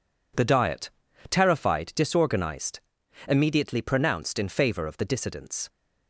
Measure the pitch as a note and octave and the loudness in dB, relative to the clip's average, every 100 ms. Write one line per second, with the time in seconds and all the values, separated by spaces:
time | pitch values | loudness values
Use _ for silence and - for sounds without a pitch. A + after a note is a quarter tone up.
0 | _ _ _ - B2 C3+ G2+ C#2 - _ | _ _ _ -2 2 4 2 -2 -12 _
1 | _ _ - F#3 F#3+ D#3+ G2 D#2 D#2+ - | _ _ -4 2 4 4 2 0 -2 -2
2 | D3+ F3 D#3 G#2 E2 C#2 - - _ _ | 0 2 2 0 -2 -6 -10 -12 _ _
3 | _ - - C#3 D3+ D3 - A#2+ - C3 | _ -18 0 2 4 2 0 -4 0 0
4 | D3+ F2 - - G2 - C3 G2 D#2 - | 0 -2 -4 -4 -2 0 0 0 -4 -4
5 | G2+ C3 - D2 - - - _ _ _ | -4 -2 -4 -8 -12 -12 -12 _ _ _